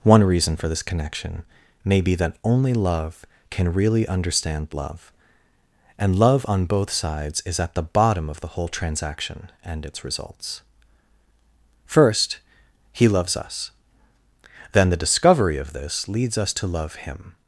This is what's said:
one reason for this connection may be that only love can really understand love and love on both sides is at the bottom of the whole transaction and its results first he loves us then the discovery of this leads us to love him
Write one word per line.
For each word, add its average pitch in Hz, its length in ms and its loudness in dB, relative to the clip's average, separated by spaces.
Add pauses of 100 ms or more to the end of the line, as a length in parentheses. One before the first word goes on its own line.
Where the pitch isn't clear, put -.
one 107 200 8
reason 85 320 2
for 82 120 -6
this 80 140 -4
connection 82 600 -8 (420)
may 98 160 4
be 90 140 2
that 87 280 -2
only 127 300 2
love 85 500 -2 (280)
can 87 220 0
really 110 340 2
understand 78 680 -2
love 73 380 -10 (880)
and 95 200 2
love 127 280 4
on 95 200 0
both 98 240 0
sides 76 540 -6
is 85 140 -4
at 85 160 -4
the 85 80 -2
bottom 95 460 2
of 73 100 -10
the 80 100 -10
whole 85 200 -6
transaction 78 840 -8 (140)
and 80 200 -8
its - 200 -14
results - 560 -12 (1200)
first - 540 4 (540)
he 117 160 4
loves 92 260 0
us - 360 -10 (1040)
then 95 160 6
the 87 80 2
discovery 104 600 4
of 69 160 -8
this 71 340 -8
leads 113 300 -4
us 104 180 -2
to - 120 -4
love 82 300 -4
him - 360 -14 (140)